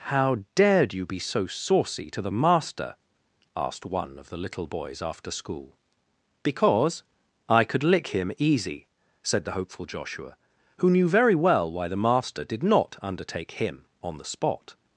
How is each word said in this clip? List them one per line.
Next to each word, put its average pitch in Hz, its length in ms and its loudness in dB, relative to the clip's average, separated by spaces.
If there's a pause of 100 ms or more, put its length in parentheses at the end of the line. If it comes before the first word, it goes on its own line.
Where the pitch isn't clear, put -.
"How 135 380 0 (120)
dared 190 380 6
you 92 120 -4
be 92 140 -8
so 98 280 -4
saucy - 600 -2
to - 120 -6
the 95 100 -4
master?" 147 640 0 (600)
asked 67 300 -6
one 87 340 -4
of 69 100 -20
the 87 80 -8
little 90 300 -6
boys, 73 360 -8
after 80 280 -6
school. 69 460 -10 (680)
"Because 147 640 2 (440)
I 113 160 6
could 127 200 0
lick 170 240 2
him, 92 300 -2
easy," 120 500 0 (360)
said 98 220 -2
the 98 60 -6
hopeful 92 340 -8
Joshua, 73 500 -10 (420)
who 180 120 4
knew 180 180 6
very 208 280 6
well 147 360 2
why 87 160 -4
the 92 100 -4
master 117 460 0
did 113 200 -6
not 185 380 2
undertake 85 500 -8
him 71 340 -6 (160)
on 82 160 -8
the 65 60 -14
spot. - 520 -4 (220)